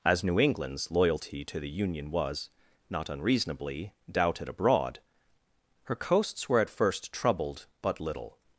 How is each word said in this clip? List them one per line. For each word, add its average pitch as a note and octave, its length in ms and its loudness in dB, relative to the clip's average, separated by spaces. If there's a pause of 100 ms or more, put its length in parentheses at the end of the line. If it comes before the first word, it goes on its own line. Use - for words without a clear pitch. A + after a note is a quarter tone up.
As F2 200 4
New F#2 160 2
England's C#2 520 0
loyalty D#2+ 540 2
to - 140 -8
the D2 100 -6
Union D#2 420 -4
was, D2 380 -2 (400)
not D#2+ 200 -6
unreasonably, D2+ 840 -2 (180)
doubted F2 380 2
abroad, F2+ 500 0 (840)
her B2 120 -4
coasts - 540 0
were A#2+ 100 6
at G#2 100 2
first - 440 0
troubled D#2+ 540 -2 (160)
but F#2+ 180 0
little. C#2 400 -6 (180)